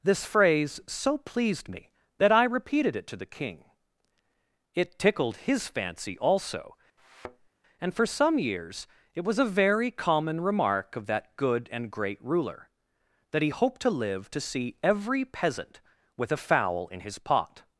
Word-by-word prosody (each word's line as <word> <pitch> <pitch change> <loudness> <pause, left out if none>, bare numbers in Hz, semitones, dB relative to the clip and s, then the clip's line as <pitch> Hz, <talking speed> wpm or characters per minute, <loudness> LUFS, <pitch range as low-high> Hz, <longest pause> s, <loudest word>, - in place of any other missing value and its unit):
This 195 -1 +3
phrase 155 -9 +4
so 275 +2 0
pleased 235 - -2
me 95 - -14 0.3
that 205 +2 +6
I 225 +2 +9
repeated 255 +4 +1
it - - -7
to - - -10
the - - -11
king. - - -9 1.1
It 180 0 -1
tickled 195 - +2
his 265 -3 -1
fancy 90 0 -6
also, 195 - 0 1.0
and 180 +1 -3
for 230 - +3
some 295 +6 +3
years 90 - -5 0.3
it 170 - -5
was 230 +4 -1
a 275 - +5
very 205 +3 +3
common 160 -5 0
remark 100 - 0
of 120 -4 -8
that 110 0 -4
good 120 -3 0
and 120 -2 -7
great 100 -1 -5
ruler, 165 +5 -2 0.6
that 155 - +1
he 150 - +3
hoped 250 - 0
to 250 - +4
live 100 - -4
to 150 - -5
see 125 -3 -5
every 230 +7 +2
peasant 170 - -4 0.3
with - - -4
a - - +2
fowl 90 -1 +1
in 90 -1 -13
his 105 +1 -10
pot. - - 0
175 Hz, 160 wpm, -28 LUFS, -, 1.1 s, I